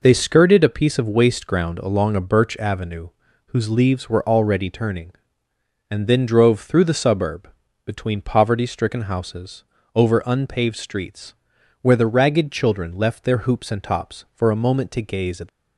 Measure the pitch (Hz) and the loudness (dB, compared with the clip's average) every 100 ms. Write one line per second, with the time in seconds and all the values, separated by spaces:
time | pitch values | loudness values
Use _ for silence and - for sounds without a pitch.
0 | 127 120 - 160 180 196 156 - 151 - | 4 4 2 4 6 4 4 0 -2 -2
1 | 110 107 123 - - 92 85 85 98 101 | -2 2 2 0 -4 -4 -4 -6 -4 -2
2 | 104 104 90 107 113 - 104 92 87 85 | 0 -2 0 0 0 -4 -4 -4 -6 -10
3 | 85 _ _ _ _ 127 107 113 131 127 | -14 _ _ _ _ -4 -2 2 2 0
4 | - 113 - 113 107 98 95 - 110 90 | -2 -2 2 0 2 0 -4 -6 -8 -8
5 | 82 _ _ _ _ _ _ _ _ 107 | -12 _ _ _ _ _ _ _ _ -6
6 | 101 123 123 117 117 107 - 160 175 156 | 0 0 4 6 6 4 0 2 2 2
7 | 127 101 85 82 - _ _ _ - 110 | 0 0 -2 -8 -18 _ _ _ -14 -10
8 | 110 104 - 113 107 117 120 - 107 123 | -6 -6 0 2 4 2 -2 -4 -4 -4
9 | 101 92 - 90 92 - _ _ _ 113 | -6 -6 -8 -14 -16 -20 _ _ _ 2
10 | 117 113 123 127 135 - 120 110 - 104 | 2 2 0 -4 -4 -4 -4 -4 -8 -8
11 | 90 - - _ _ _ _ _ 127 120 | -8 -14 -20 _ _ _ _ _ 2 2
12 | 113 120 139 151 151 - 123 98 85 90 | 4 4 2 2 -4 -2 -2 -2 -6 -2
13 | 110 - - 123 120 120 - 104 - 85 | -4 -2 -2 -2 -2 -4 -6 -10 -4 -6
14 | - - _ _ 113 107 123 131 123 - | -6 -20 _ _ 0 0 -2 -2 -4 -8
15 | 107 98 90 87 85 _ _ | -6 -6 -6 -8 -14 _ _